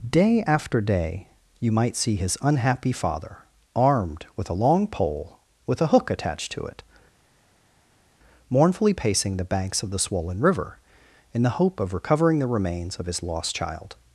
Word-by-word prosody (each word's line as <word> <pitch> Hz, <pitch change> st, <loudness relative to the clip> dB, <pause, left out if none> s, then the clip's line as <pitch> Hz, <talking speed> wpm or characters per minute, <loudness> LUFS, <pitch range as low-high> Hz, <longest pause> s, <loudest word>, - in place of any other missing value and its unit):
Day 210 Hz, -, +5 dB
after 150 Hz, -5 st, +2 dB
day 90 Hz, -3 st, -2 dB, 0.3 s
you 115 Hz, -1 st, 0 dB
might 115 Hz, +2 st, +1 dB
see 110 Hz, -, +1 dB
his 95 Hz, -2 st, -1 dB
unhappy 130 Hz, -2 st, +1 dB
father, 125 Hz, -, -5 dB, 0.4 s
armed 115 Hz, -, +2 dB
with -, -, -7 dB
a 85 Hz, -, -3 dB
long 160 Hz, -, +3 dB
pole, 75 Hz, -, -4 dB, 0.3 s
with -, -, -1 dB
a -, -, +3 dB
hook -, -, +5 dB
attached -, -, -4 dB
to -, -, -7 dB
it, -, -, -12 dB, 1.7 s
mournfully 185 Hz, -, +4 dB
pacing 100 Hz, -, 0 dB
the 95 Hz, -, -4 dB
banks 95 Hz, +2 st, -2 dB
of 105 Hz, -, -7 dB
the 95 Hz, -, -5 dB
swollen 90 Hz, 0 st, -2 dB
river, -, -, +1 dB, 0.6 s
in 120 Hz, -, +1 dB
the 125 Hz, -, +1 dB
hope 185 Hz, -3 st, +1 dB
of 95 Hz, -1 st, -3 dB
recovering 155 Hz, -, +3 dB
the 135 Hz, -, 0 dB
remains 95 Hz, -5 st, -3 dB
of 90 Hz, -, -9 dB
his 90 Hz, 0 st, -4 dB
lost 85 Hz, -1 st, -3 dB
child. -, -, -7 dB
110 Hz, 165 wpm, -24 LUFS, 90-145 Hz, 1.7 s, Day